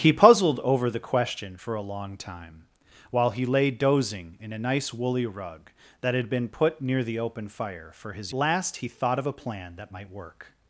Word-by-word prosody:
He 160 Hz, -, +8 dB
puzzled 195 Hz, -, +8 dB
over 125 Hz, -2 st, +2 dB
the 115 Hz, -1 st, -7 dB
question 115 Hz, -7 st, -2 dB
for 115 Hz, +6 st, -8 dB
a 110 Hz, -, -4 dB
long 100 Hz, 0 st, -9 dB
time, 85 Hz, -4 st, -14 dB, 0.5 s
while 120 Hz, 0 st, +3 dB
he 125 Hz, +1 st, -3 dB
lay 135 Hz, +2 st, +3 dB
dozing 120 Hz, -10 st, 0 dB
in 110 Hz, 0 st, -12 dB
a 110 Hz, -, -8 dB
nice 130 Hz, +3 st, -1 dB
woolly 125 Hz, +1 st, -2 dB
rug 95 Hz, -7 st, -11 dB, 0.3 s
that 125 Hz, 0 st, 0 dB
had 125 Hz, -4 st, -1 dB
been 120 Hz, 0 st, -1 dB
put 155 Hz, +7 st, 0 dB
near 130 Hz, -1 st, 0 dB
the 115 Hz, -1 st, -5 dB
open 115 Hz, -2 st, -6 dB
fire 95 Hz, -7 st, -9 dB
for 105 Hz, +5 st, -13 dB
his 100 Hz, -1 st, -10 dB
last 160 Hz, +7 st, 0 dB
he 125 Hz, -, -6 dB
thought 125 Hz, +1 st, -2 dB
of 135 Hz, -, -3 dB
a 145 Hz, -, -2 dB
plan 100 Hz, -10 st, -10 dB
that 105 Hz, 0 st, -15 dB
might 100 Hz, +1 st, -15 dB
work. 95 Hz, -4 st, -17 dB
115 Hz, 210 wpm, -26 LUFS, 100-130 Hz, 0.5 s, He